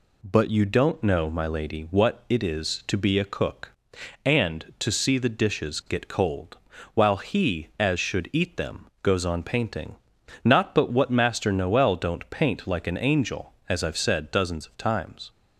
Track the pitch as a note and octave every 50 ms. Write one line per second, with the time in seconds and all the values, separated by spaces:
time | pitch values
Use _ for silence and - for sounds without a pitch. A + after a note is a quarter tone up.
0 | _ _ _ _ - G2 - A2 A2 - A2 G#2+ G#2 G2+ G#2 B2 C3+ D#3+ - -
1 | - G#2 F#2+ E2+ D#2+ D#2 D#2+ E2 D#2+ D#2+ D#2+ D#2+ D#2 D2 D#2 D#2 D#2 E2 F2 G2
2 | G#2+ A#2+ - - _ _ A#2 A#2 A2 F2 D#2 D#2 D#2 - - - - - - G2+
3 | G2 G2+ G2 G2 G2+ - - - G#2 D#2+ - _ - - _ _ _ _ - -
4 | - - - _ _ C#3 D3+ D3 G2+ E2+ D#2+ D#2+ - - - _ - A2 - -
5 | - C3 C3+ B2+ B2 B2 A2 - A2 G#2 - - D#2+ D2+ D2+ - _ _ - -
6 | - _ - - F#2+ E2 C#2+ - - - - - _ _ - - - - _ A2+
7 | G#2+ G#2+ G2+ F#2 - - - G3+ F#3+ C3 F2 D#2 D#2 - _ - G#2+ G2 F2+ F2
8 | - - - F#2+ F2 - - D#3 F3 F3 _ - D#2 - - - - - _ _
9 | - G2 F#2+ F#2 F2 F2+ E2+ E2+ E2 - - A#2+ A#2+ G#2 - D#2+ D2 - - _
10 | _ _ _ _ _ - - - _ A#2 C3 E3+ G3 - - D#3 C3+ - B2 B2
11 | C#3 - B2 A#2+ A#2+ A#2+ A2+ - - G#2+ G2 F#2+ F#2 F#2 G#2 C3 C#3 A2+ F#2 E2
12 | - F2 E2+ - - _ - - E3 C3+ F2 - - F#2+ F2+ E2+ - E2+ F2 -
13 | A2+ C3+ D3+ D3+ A2+ - D2 - - - _ _ _ - F#2+ E2+ F2+ D#2+ D#2+ -
14 | - A#2+ G2 D#2 D2+ - - G2 F#2+ E2+ F2 D#2 - - _ - - A2 A2+ G2
15 | D#2+ - - - - - _ _ _ _ _